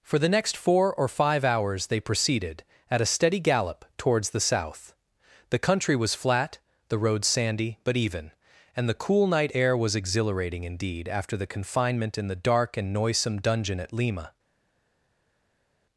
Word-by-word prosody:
For 150 - 0
the 165 +2 +3
next 215 +3 +2
four 185 +2 +3
or 135 - 0
five 150 +3 +1
hours 100 -8 +1
they 110 - 0
proceeded, 110 - 0 0.3
at 120 -1 +1
a - - +2
steady 170 - +3
gallop, 170 - 0
towards 110 -6 +1
the - - -2
south. - - -1 0.6
The 125 - +1
country 180 -2 +2
was 115 -5 +1
flat; 130 +3 0 0.3
the 115 - 0
road 110 -1 0
sandy, 110 -1 +1
but 125 +2 0
even; 95 -10 -3 0.4
and 120 -1 -1
the 110 - -2
cool 200 +1 +3
night 155 -5 +2
air 130 0 +3
was 110 -2 0
exhilarating, 95 -4 -2
indeed, 85 0 -7
after 100 +3 -4
the 100 -1 -6
confinement 110 +2 -2
in 105 -2 -4
the 95 - -5
dark 120 +6 +1
and 100 -3 -3
noisome 110 +1 0
dungeon 105 -3 -1
at 90 - -10
Lima. 115 -8 -3
115 Hz, 165 wpm, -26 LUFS, 100-130 Hz, 0.6 s, the